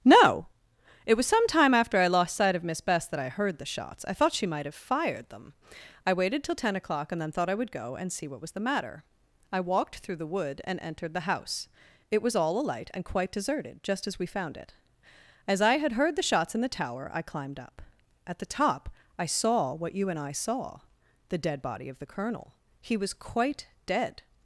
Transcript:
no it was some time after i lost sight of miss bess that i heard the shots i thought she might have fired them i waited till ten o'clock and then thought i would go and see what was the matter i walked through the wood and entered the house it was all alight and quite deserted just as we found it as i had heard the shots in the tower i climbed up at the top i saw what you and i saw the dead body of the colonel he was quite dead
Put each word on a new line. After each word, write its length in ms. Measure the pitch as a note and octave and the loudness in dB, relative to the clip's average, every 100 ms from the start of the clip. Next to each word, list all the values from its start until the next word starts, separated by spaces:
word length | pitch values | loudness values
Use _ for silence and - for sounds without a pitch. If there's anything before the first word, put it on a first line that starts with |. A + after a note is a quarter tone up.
no 440 | B3 G#4+ F3+ F#2+ - _ _ _ _ - | 12 12 10 6 -8 _ _ _ _ -10
it 100 | - | 2
was 120 | A3+ B3+ | 4 6
some 200 | A4 A#4 | 4 6
time 260 | D#4+ C#4+ | 6 6
after 260 | A#3+ A#3 G3 | 6 4 4
i 80 | F3+ | 6
lost 280 | F3+ F3 | 4 2
sight 200 | - G3 | 2 2
of 80 | F3+ | 2
miss 180 | E3+ D#3+ | -2 -4
bess 260 | - E3+ - | 0 0 0
that 120 | D3+ | -6
i 100 | C3 | -6
heard 300 | G3 G3+ D#3 | -2 -4 -4
the 60 | |
shots 380 | C#3 - - - | -8 -8 -8 -10
i 80 | - | -10
thought 200 | F#3+ D#4+ | 2 2
she 140 | - F#3+ | 2 -2
might 180 | D3+ | -4
have 100 | C#3+ | -8
fired 540 | - - C#4 D#4+ - - | -12 -4 -2 -2 -4 -12
them 240 | G#2+ - _ _ - - - - | -18 -20 _ _ -20 -20 -6 0
i 60 | |
waited 300 | F#3 F#3 C#4+ | 2 0 0
till 120 | C#4+ | -4
ten 200 | E4 A3+ | -2 -2
o'clock 360 | F#3+ - D3+ D#3 | -2 -4 -6 -4
and 100 | E3+ | -6
then 100 | D#3 | -4
thought 180 | F3+ F3 | -2 -2
i 60 | |
would 160 | G3+ B3 | -2 -4
go 240 | C#3 A#2 | -8 -8
and 160 | B2+ F#3 | -8 -8
see 160 | - D3+ | -8 -10
what 140 | C3 | -12
was 120 | D#3+ | -12
the 60 | F#3+ | -6
matter 440 | A#3 C#4 B2+ - _ _ _ _ _ | -4 -4 -6 -14 _ _ _ _ _
i 80 | F#3+ | -4
walked 380 | F3+ F#3+ - - | 0 0 0 -8
through 180 | - | -10
the 120 | E3+ D#3 | -8 -6
wood 320 | F#3+ D3 C#3+ | -4 -4 -6
and 160 | - F#3 | -8 -8
entered 340 | E3 D#3+ E3 | -8 -10 -8
the 140 | F3 E3+ | -6 -4
house 400 | D3 - - - _ - _ _ | -4 -4 -10 -10 _ -20 _ _
it 140 | G#3+ | 0
was 120 | A#3 | 2
all 240 | A3+ D#3+ G3 | 2 2 0
alight 300 | C#4 A#2+ - | -2 -4 -8
and 100 | F#3+ | -10
quite 260 | - F#3+ F#3 | -4 -4 -2
deserted 520 | G#3 F#3+ D4 B2 - | -4 -4 -4 -6 -10
just 240 | - G3 G#3 | -6 -4 -4
as 100 | - | -6
we 80 | |
found 320 | F3+ G3+ E3 - | -6 -4 -6 -10
it 160 | - _ _ _ _ - - _ - | -18 _ _ _ _ -20 -20 _ -2
as 140 | G3 | 4
i 160 | G#3+ C#4+ | 4 4
had 140 | D4 | 2
heard 240 | A3+ D#4 | 2 2
the 80 | D#4+ | 2
shots 320 | - F#3+ E3 | 2 2 0
in 60 | A3+ | -2
the 80 | B3+ | -4
tower 420 | - C3+ B2 C#3 | -4 -6 -6 -6
i 80 | E3 | -8
climbed 380 | - D#3 C#3 C#3 | -6 -8 -8 -10
up 240 | B2 - - _ _ _ | -16 -20 -20 _ _ _
at 140 | - F3 | -12 -10
the 60 | - | -8
top 420 | - D4 C3+ - - _ - | 0 0 0 -8 -18 _ -8
i 80 | E3+ | -4
saw 480 | - A3 A#3 C3+ | 0 2 2 0
what 180 | D#3 E3+ | -4 -6
you 160 | G3 G3 | -2 -2
and 80 | D#3+ | -2
i 140 | C#3+ | -6
saw 480 | C#3+ - B3 E3+ - _ _ _ _ _ | -6 -4 -4 -6 -14 _ _ _ _ _
the 80 | F3+ | -2
dead 240 | D#3+ C#3+ | -2 -2
body 260 | C3 G#2 C3+ | -6 -8 -10
of 100 | C3 | -14
the 60 | C#3 | -12
colonel 480 | - G#3+ A3 - _ _ _ | -6 -6 -6 -12 _ _ _
he 180 | - A3+ | -4 -2
was 160 | G3 | -2
quite 540 | - - A#3 B3+ D4 - _ | -8 -6 0 0 -2 -14 _
dead 380 | - G3 A#3+ - _ _ | -2 -2 -2 -6 _ _